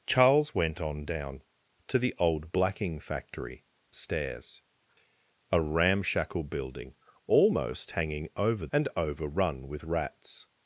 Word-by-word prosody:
Charles 135 +4 +6
went 80 +2 0
on 75 -2 -4
down 70 -5 -5 0.5
to 130 - +3
the 125 0 +1
old 80 -2 +1
blacking 95 -2 0
factory - - -8 0.3
Stairs, - - -4 0.9
a 85 - +5
ramshackle 85 +1 +2
building 65 -2 -7 0.3
almost - - +4
hanging 80 -1 -2
over 110 +1 +1
and 145 0 +3
overrun 75 -2 -1
with 75 +2 -8
rats. 80 0 -4
80 Hz, 115 wpm, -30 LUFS, 75-95 Hz, 0.9 s, Charles